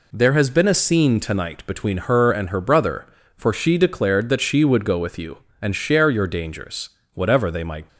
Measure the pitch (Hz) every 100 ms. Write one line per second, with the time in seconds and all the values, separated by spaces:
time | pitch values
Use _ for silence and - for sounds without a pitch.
0 | _ 104 123 151 139 156 202 180 - 170
1 | 147 110 - 98 85 80 - - 107 92
2 | - 120 120 104 92 95 90 156 104 64
3 | - _ _ _ 120 104 165 175 175 -
4 | 101 98 117 131 - 139 151 120 104 87
5 | 87 - 80 - _ _ 104 95 - 151
6 | 156 113 95 87 82 78 - - - _
7 | _ - 92 127 95 82 82 78 80